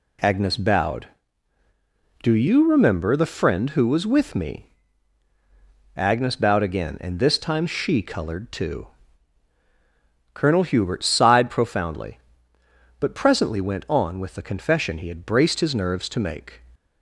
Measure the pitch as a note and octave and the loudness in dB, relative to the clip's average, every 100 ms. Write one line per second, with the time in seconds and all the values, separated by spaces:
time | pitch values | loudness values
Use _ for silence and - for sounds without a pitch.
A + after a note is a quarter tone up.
0 | _ _ G2+ G2 G2 - G2 F#2+ E2 - | _ _ 0 0 -2 0 2 2 0 -6
1 | - _ _ _ _ _ _ _ _ _ | -12 _ _ _ _ _ _ _ _ _
2 | _ _ A#2+ A2 C#3 C4 D#4+ D4+ D#3 F#2 | _ _ 2 2 4 4 4 6 4 4
3 | F#2 D3 D#3+ - D3+ F2+ C3 C#3+ A#2 D#3 | 0 0 -2 2 0 2 -2 0 0 0
4 | G#3 C#4+ - - D#2 G#1 - _ _ _ | 0 0 0 -4 -6 -10 -18 _ _ _
5 | _ _ _ _ _ _ _ _ _ - | _ _ _ _ _ _ _ _ _ -4
6 | G2 A#2 B2+ - G#2 G#2 G2+ F#2+ D#2 - | 0 0 -2 0 2 2 2 -2 -4 -6
7 | F2+ F2 C3 - - D#3 E3 - - C#3 | -8 0 0 0 -2 -2 -2 -4 0 0
8 | - - D#2+ E2+ A#2 - E2+ C#2+ - _ | -2 -8 -6 -8 -10 -6 -6 -6 -12 _
9 | _ _ _ _ _ _ _ _ _ _ | _ _ _ _ _ _ _ _ _ _
10 | _ _ _ - C#3+ E3+ F3 B2+ F#2 - | _ _ _ -2 2 2 2 2 0 -2
11 | - - A#2 A#2+ B2 - A#2 G#2 E2+ D#2 | -2 4 6 6 4 -2 -2 -2 -4 -6
12 | G#1+ - _ _ _ _ _ _ _ _ | -12 -14 _ _ _ _ _ _ _ _
13 | C#3+ - B3+ - - G#2 F#2+ G2 - D3 | -6 0 2 2 -2 -2 -4 -6 -2 -2
14 | E2+ F#2 F#2 - - F#2+ - D#3+ - E2 | -2 -6 -10 -10 -8 -8 -2 -2 -2 -8
15 | F2 E2+ - A#2 E3+ - D#3+ B2+ F2+ F#2 | -10 -12 -2 2 2 0 -2 -2 -2 -4
16 | - - F2+ D2+ - - - _ _ _ | -4 -4 -4 -6 -14 -20 -20 _ _ _